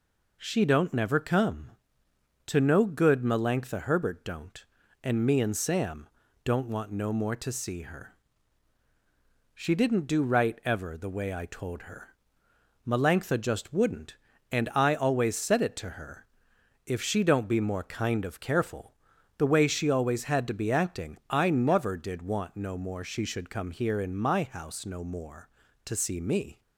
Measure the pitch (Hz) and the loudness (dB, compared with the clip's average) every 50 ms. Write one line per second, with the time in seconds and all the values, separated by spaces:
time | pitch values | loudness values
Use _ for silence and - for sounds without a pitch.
0 | _ _ _ _ _ _ _ _ - - - 226 208 143 135 139 180 - - 120 | _ _ _ _ _ _ _ _ -12 -2 2 2 4 6 6 4 4 2 0 -2
1 | 110 104 135 156 151 - 175 185 220 180 82 73 76 - - _ _ _ _ _ | 0 2 0 -2 0 2 2 2 2 2 -2 -6 -12 -16 -18 _ _ _ _ _
2 | _ _ _ _ _ _ _ _ _ - - 147 135 139 151 190 233 202 156 127 | _ _ _ _ _ _ _ _ _ 0 2 4 6 6 6 6 4 4 2 4
3 | 165 160 139 127 123 120 117 113 113 120 123 131 127 - - 95 - - 151 180 | 6 6 6 6 4 2 2 2 2 2 0 0 -2 -4 -8 -6 0 0 0 0
4 | 156 98 87 - _ - 87 78 82 90 _ - - _ _ _ _ _ _ _ | 0 -2 -6 -6 _ -10 -10 -10 -12 -16 _ -20 -20 _ _ _ _ _ _ _
5 | - 135 117 113 113 127 143 135 117 107 104 - - - 170 190 135 87 78 76 | -2 0 0 2 4 4 4 4 2 0 -2 -2 -2 0 0 0 -2 -2 -6 -12
6 | 73 _ _ _ _ _ _ _ _ 123 120 127 123 117 113 107 107 101 104 101 | -16 _ _ _ _ _ _ _ _ 0 0 0 0 -4 -4 -6 -4 -4 -4 -4
7 | 104 107 110 110 107 107 117 120 - 131 123 - - - 92 87 80 - - - | -2 -2 0 0 -2 -2 -4 -4 -6 -8 -8 -6 -8 -8 -8 -8 -10 -12 -14 -16
8 | - - _ _ _ _ _ _ _ _ _ _ _ _ _ _ _ _ _ _ | -18 -20 _ _ _ _ _ _ _ _ _ _ _ _ _ _ _ _ _ _
9 | _ _ _ _ _ _ _ _ _ _ _ - - - 170 170 247 240 233 196 | _ _ _ _ _ _ _ _ _ _ _ -6 0 0 2 2 4 4 4 0
10 | 151 131 151 156 143 123 123 123 120 117 113 - _ 123 117 98 92 85 80 80 | 2 2 0 2 2 4 4 4 4 4 0 -2 _ -2 -2 0 -2 -8 -8 -8
11 | 92 98 92 101 101 98 92 87 87 - - - 101 90 87 85 - - 90 - | -8 -6 -4 -4 -4 -4 -4 -6 -8 -10 -10 -8 -8 -8 -8 -10 -12 -16 -16 -16
12 | - - _ _ _ _ _ _ _ _ _ _ _ _ _ _ _ 117 117 123 | -18 -20 _ _ _ _ _ _ _ _ _ _ _ _ _ _ _ -2 0 2
13 | 135 151 175 185 - - 139 117 107 123 113 101 - - 139 180 240 226 135 - | 4 4 4 2 2 0 -2 0 0 -2 -2 -2 -4 -4 0 0 0 0 0 -6
14 | 80 - - _ _ _ _ _ _ _ - 123 113 - - 139 135 143 151 147 | -12 -18 -20 _ _ _ _ _ _ _ -2 -2 -2 0 2 2 4 4 2 2
15 | 139 131 135 127 120 113 104 - - - 202 233 190 110 - - - 87 - - | 2 2 2 2 2 0 0 -2 0 2 2 2 2 -2 -4 -8 -10 -10 -10 -10
16 | 78 71 71 - _ _ _ _ _ _ _ _ _ _ _ _ _ - 127 113 | -12 -14 -14 -18 _ _ _ _ _ _ _ _ _ _ _ _ _ -4 -4 -4
17 | - - - 214 202 165 147 127 110 98 113 113 107 104 101 92 87 _ - - | -2 0 0 2 4 6 4 4 4 2 0 2 2 0 -2 -2 -6 _ -4 -2
18 | 113 117 117 110 92 90 - - - - 139 175 160 - - 131 - - _ _ | 0 0 0 0 -2 -4 -8 -10 -4 0 2 2 2 0 -8 -16 -16 -20 _ _
19 | _ _ _ _ _ _ _ - 151 135 151 156 151 143 - - 160 147 139 131 | _ _ _ _ _ _ _ 0 2 4 6 6 6 4 2 0 2 2 2 2
20 | 123 123 120 117 - - 147 139 123 120 110 101 107 107 123 151 180 180 - - | 2 0 0 -2 -2 -2 -2 -2 0 -2 -4 -2 0 0 2 2 0 0 -4 -8
21 | 85 76 76 - _ _ - 139 165 185 160 127 120 139 175 196 143 101 95 85 | -10 -10 -12 -18 _ _ 0 0 2 2 4 4 4 4 4 2 2 -2 -6 -4
22 | 78 98 92 82 85 92 107 104 92 - _ 101 101 95 92 90 95 92 92 90 | -6 -8 -8 -6 -4 -4 -2 -2 -4 -6 _ -8 -6 -6 -6 -6 -6 -6 -6 -8
23 | 90 - - - 107 - - 98 92 - - 113 92 90 85 - 120 110 107 104 | -8 -8 -4 -4 -4 -4 -4 -8 -8 -6 -8 -6 -6 -6 -4 -2 -2 0 0 0
24 | 98 92 92 98 110 135 170 196 151 - - 87 80 78 - - - 101 92 87 | -2 -2 -4 -2 0 0 0 0 -2 -4 -8 -12 -12 -10 -12 -10 -10 -8 -8 -8
25 | 87 87 87 87 80 76 73 85 - _ _ _ _ _ _ _ _ - 113 - | -6 -6 -6 -8 -8 -12 -14 -18 -20 _ _ _ _ _ _ _ _ -8 -4 -4
26 | - - 92 87 85 101 160 202 71 71 - _ _ _ _ | -4 -4 -4 -6 -2 -2 -2 -2 -4 -6 -14 _ _ _ _